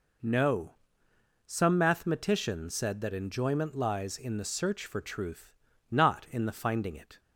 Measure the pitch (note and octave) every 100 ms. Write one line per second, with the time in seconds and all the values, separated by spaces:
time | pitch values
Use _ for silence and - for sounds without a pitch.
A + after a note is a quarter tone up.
0 | _ _ A#2 A#2+ C#3+ A2 D#2+ _ _ _
1 | _ _ _ _ _ - E3+ F3+ E3 E3+
2 | E3+ D#3 - G#3 - F2 E2 - A2+ G2+
3 | G#2+ F#2+ G2 A#2+ B2+ C#3+ D#3 C#3 A#2+ G2+
4 | G2 - B2+ G#2+ G2 - F3+ G#3 - G#2
5 | - - F2+ E2 - _ _ _ _ A#2+
6 | D#3 - - A#2+ A2 - A#2 A2+ F#2+ D2
7 | - - _